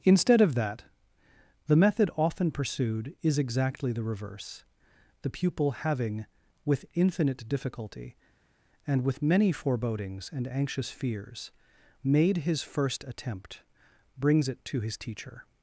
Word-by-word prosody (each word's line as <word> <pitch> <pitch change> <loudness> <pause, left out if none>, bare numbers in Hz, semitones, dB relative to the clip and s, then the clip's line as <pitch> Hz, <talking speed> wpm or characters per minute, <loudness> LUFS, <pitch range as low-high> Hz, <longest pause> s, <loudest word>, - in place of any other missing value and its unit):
Instead 195 +5 +8
of 175 - +6
that, 110 -3 -2 0.8
the 150 - +6
method 205 +4 +6
often 165 +2 +1
pursued 130 0 -3
is 155 -3 +2
exactly 130 0 0
the 115 -1 -4
reverse. 105 -3 -8 0.6
The - - -3
pupil 160 -5 0
having 120 -7 -3 0.4
with 145 -3 +1
infinite 160 -9 +1
difficulty, 115 - -6 0.7
and 135 -3 +1
with 135 +2 -2
many 185 +5 +5
forebodings 110 -8 -3
and 125 -3 -4
anxious 135 -1 -3
fears, 115 -3 -7 0.5
made 155 +7 +4
his 160 -3 -1
first 140 -3 -2
attempt, 120 -7 -10 0.6
brings 145 +1 +4
it 130 - -7
to 130 - -3
his 110 0 -4
teacher. 110 -3 -11
135 Hz, 125 wpm, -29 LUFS, 115-155 Hz, 0.8 s, Instead